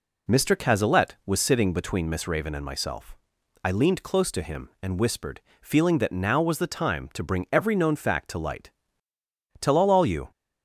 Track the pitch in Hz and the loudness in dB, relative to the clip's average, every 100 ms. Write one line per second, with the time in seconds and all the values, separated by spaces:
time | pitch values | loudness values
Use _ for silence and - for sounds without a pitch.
0 | _ _ - 127 - 196 - 104 107 170 | _ _ 0 0 2 0 2 2 4 2
1 | 98 - - 98 - 123 98 85 - 98 | 0 -6 -4 -2 2 4 4 0 -2 -2
2 | 80 80 - 80 76 73 71 69 - 62 | -2 -4 -4 -4 -4 -8 -8 -6 -8 -8
3 | - - _ _ _ _ 92 95 156 185 | -14 -20 _ _ _ _ -4 2 2 0
4 | - 190 180 - 80 73 65 _ 92 92 | -2 0 0 -4 -6 -10 -12 _ -6 0
5 | 113 - 73 - _ _ - 147 175 160 | 0 -2 -10 -12 _ _ 0 2 4 2
6 | 107 90 98 135 165 156 175 - 156 78 | 0 0 0 0 0 -2 -4 -2 -2 -2
7 | 65 - 82 92 90 160 208 208 160 151 | -6 -10 -2 -2 0 0 2 0 0 0
8 | 120 82 - 87 78 - - _ _ _ | -2 -2 -4 -8 -6 -8 -16 _ _ _
9 | _ _ _ _ _ - - 151 196 190 | _ _ _ _ _ -6 2 4 6 4
10 | 151 78 64 _ _ _ | 4 0 -6 _ _ _